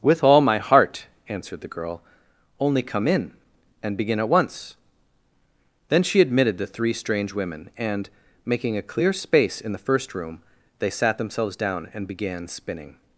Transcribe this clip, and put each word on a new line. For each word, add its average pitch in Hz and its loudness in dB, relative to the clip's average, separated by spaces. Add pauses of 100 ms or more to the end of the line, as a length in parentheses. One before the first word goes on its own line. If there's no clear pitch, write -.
"With 160 4
all 143 10
my 113 4
heart," - 4 (200)
answered 90 -8
the - -12
girl, 85 -8 (580)
"only 139 2
come 110 -2
in, 139 -2 (500)
and 104 -4
begin 107 -2
at 110 -2
once." - 0 (1120)
Then 170 2
she 196 2
admitted 127 4
the 98 -4
three 117 -2
strange 104 -4
women, 87 -6
and, 104 -4 (360)
making 117 -2
a 101 -4
clear 185 -2
space - 0
in 107 -6
the 101 -6
first - -2
room, 82 -8 (380)
they 104 -2
sat 110 -2
themselves 107 -4
down 92 -4
and 101 -8
began 95 -8
spinning. 78 -12 (220)